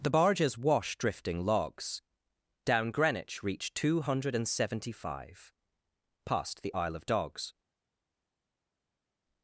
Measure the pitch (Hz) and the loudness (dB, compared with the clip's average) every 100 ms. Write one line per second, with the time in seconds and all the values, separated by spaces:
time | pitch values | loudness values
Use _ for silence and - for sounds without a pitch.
0 | 147 156 180 190 151 117 139 135 - - | 4 6 6 4 2 2 2 2 2 -2
1 | 117 - 98 85 92 107 76 - - - | -2 -2 -4 0 2 2 0 -6 -10 -10
2 | _ _ _ _ _ _ - 117 113 110 | _ _ _ _ _ _ 0 2 2 2
3 | 156 107 - - 104 95 - - 151 165 | 2 0 -8 -6 -4 -4 -8 -2 0 0
4 | 143 135 139 120 113 - 110 113 120 110 | 0 -2 0 -2 -2 -2 -2 -2 -6 -8
5 | 90 69 64 - - _ _ _ _ _ | -8 -8 -12 -18 -20 _ _ _ _ _
6 | _ _ - 110 - - - 92 85 80 | _ _ -2 -2 -2 -8 -6 -2 -2 -4
7 | - 110 78 - - _ _ _ _ _ | 0 0 0 -8 -14 _ _ _ _ _
8 | _ _ _ _ _ _ _ _ _ _ | _ _ _ _ _ _ _ _ _ _
9 | _ _ _ _ | _ _ _ _